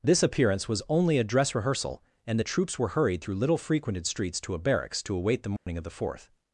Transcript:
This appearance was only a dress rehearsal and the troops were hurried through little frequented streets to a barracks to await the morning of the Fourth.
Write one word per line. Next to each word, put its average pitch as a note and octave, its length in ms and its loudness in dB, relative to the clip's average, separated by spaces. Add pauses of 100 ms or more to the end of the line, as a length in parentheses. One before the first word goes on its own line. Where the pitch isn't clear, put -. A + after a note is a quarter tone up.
This E3 200 4
appearance A2 440 2
was G#2+ 220 0
only D#3+ 300 4
a A#2+ 40 4
dress B2 300 2
rehearsal A2+ 480 -2 (240)
and A2+ 140 0
the A2+ 60 2
troops - 360 -2
were A2 100 2
hurried G2 300 2
through G2 160 -4
little C#3 220 2
frequented A#2 480 -2
streets F2+ 360 -4
to G2 120 -6
a E2+ 40 -4
barracks F2 440 -2
to G2 140 -4
await G#2 280 0
the G#2 60 -6
morning F2+ 280 -6
of D#2+ 60 -8
the F2 60 -10
Fourth. - 420 -8 (220)